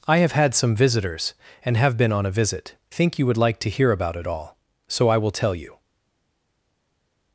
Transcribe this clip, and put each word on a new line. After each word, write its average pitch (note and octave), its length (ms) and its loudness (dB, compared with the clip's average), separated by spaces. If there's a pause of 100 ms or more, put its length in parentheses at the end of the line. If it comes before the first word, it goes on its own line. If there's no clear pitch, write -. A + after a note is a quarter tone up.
I D#3 100 4
have E3+ 140 2
had D3 240 2
some A#2 200 2
visitors G#2 600 0 (280)
and B2 120 -2
have B2 220 2
been A2 160 2
on G2+ 120 0
a G2 60 -2
visit; G2+ 440 -4 (140)
think E3+ 280 -2
you C#3+ 100 0
would A#2 100 0
like A2+ 240 0
to - 80 -4
hear B2 240 2
about F2 240 -4
it E2+ 100 -10
all, D#2+ 300 -10 (320)
so - 180 0
I A2 100 4
will G#2+ 140 0
tell G2 240 -2
you. - 240 -14 (1600)